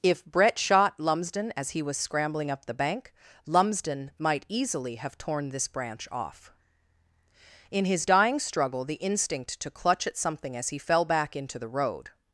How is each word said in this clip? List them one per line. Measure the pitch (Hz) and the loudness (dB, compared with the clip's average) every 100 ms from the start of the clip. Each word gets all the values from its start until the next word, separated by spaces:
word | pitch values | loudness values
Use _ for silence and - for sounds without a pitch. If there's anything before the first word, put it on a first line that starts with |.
"If | 190 175 | 4 2
Brett | - 175 214 - | 0 4 4 4
shot | - 190 202 - | 4 6 6 2
Lumsden | 156 160 175 202 220 | 0 0 -2 -6 -6
as | 139 139 | -6 -6
he | 165 | -4
was | 143 | -4
scrambling | 147 - 151 151 151 147 | -4 -2 -2 -2 -2 -4
up | 139 | -4
the | - | -6
bank, | 127 143 220 - _ - - | -2 -2 -2 -8 _ -20 -18
Lumsden | - 175 202 208 165 139 139 _ | 2 4 4 0 -4 -6 -8 _
might | 156 147 - | 0 0 -2
easily | 220 262 151 127 | -4 -2 -4 -6
have | 113 143 - | -6 -10 -8
torn | - 151 139 | -4 -4 -4
this | 131 - | -4 -4
branch | 135 120 110 - | -4 -8 -10 -8
off | 127 82 - - _ _ _ _ _ _ _ _ _ - - _ | -6 -8 -10 -20 _ _ _ _ _ _ _ _ _ -20 -20 _
in | 196 | -2
his | 190 180 - | 2 0 4
dying | 190 220 285 | 6 6 2
struggle | - 165 135 127 131 | -2 0 0 -2 -6
the | 156 | -4
instinct | 190 202 - 143 123 - | -2 -2 -2 -4 -6 -10
to | 147 | -12
clutch | - 175 180 - | 0 2 2 -2
at | - | -2
something | 170 156 139 120 | -4 -4 -8 -6
as | - | -6
he | 143 | -8
fell | - 165 | 2 2
back | 165 165 147 143 | 4 0 0 -6
into | 139 123 | -10 -10
the | 113 | -6
road." | 131 135 80 - _ _ | -2 -2 -2 -14 _ _